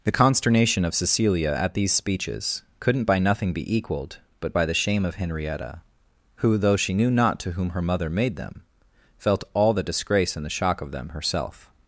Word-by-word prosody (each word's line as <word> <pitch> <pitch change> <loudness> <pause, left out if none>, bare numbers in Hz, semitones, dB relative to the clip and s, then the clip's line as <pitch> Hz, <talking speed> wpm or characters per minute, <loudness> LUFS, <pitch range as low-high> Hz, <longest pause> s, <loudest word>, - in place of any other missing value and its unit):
The 105 - +1
consternation 115 -5 +4
of 85 - -2
Cecilia 90 -4 +2
at 70 -4 -2
these 100 -2 +2
speeches 95 0 -1 0.2
couldn't 125 0 +1
by 95 -3 +3
nothing 100 0 +1
be 110 - -3
equalled 70 -11 -5 0.2
but - - -7
by 85 - +2
the 80 - -2
shame 100 +3 +1
of 85 - -4
Henrietta, 80 -5 -6 0.6
who, 110 -2 +3
though 100 -1 +3
she 95 -1 0
knew 115 +6 +2
not 120 -1 +3
to 90 - -6
whom 90 0 -3
her 90 0 -4
mother 90 -1 -1
made 110 +10 -1
them, - - -12 0.5
felt - - 0
all 105 +2 +4
the 95 -3 -1
disgrace 90 +1 0
and 75 - -7
the - - -7
shock - - -1
of 75 -1 -10
them 65 -3 -8
herself. - - -4
95 Hz, 195 wpm, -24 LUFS, 85-110 Hz, 0.6 s, consternation